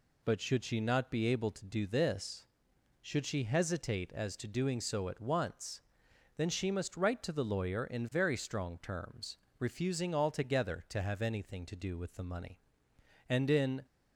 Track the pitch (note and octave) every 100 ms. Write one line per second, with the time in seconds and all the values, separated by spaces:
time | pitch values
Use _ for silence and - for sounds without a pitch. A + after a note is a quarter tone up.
0 | _ _ - A2 - B2+ - A2+ A2 B2+
1 | B2 A#2+ A2+ B2 A2 - G2 A2 G2 A#2+
2 | D#3+ F#2+ - - - _ _ _ _ _
3 | - D3 C#3 D3 A2 D#3 E3+ E3+ - G2+
4 | F2+ - G#2 - G#2+ A#2 C3+ A#2+ - G#2+
5 | F#2 - A2+ E3+ B2 - - - _ _
6 | _ _ _ - E3 - F#3+ G3 F3 -
7 | G3 B3+ - D3+ A2+ G2+ F#2 G2 C3+ A#2+
8 | A#2 D#3 F#3 A#2 - G#2+ F2+ E2+ - F2+
9 | - - - - _ _ B2 - F3 E3
10 | F3+ D#3 D3+ D3+ B2+ C3+ F#2+ E2 - G#2+
11 | G2 G2+ A2+ A2 F#2+ F#2 F2 F#2 F#2+ E2+
12 | F2 - F2+ F2 F2+ - _ _ _ -
13 | _ - - B2+ C3+ D3 C3+ C3 - _
14 | _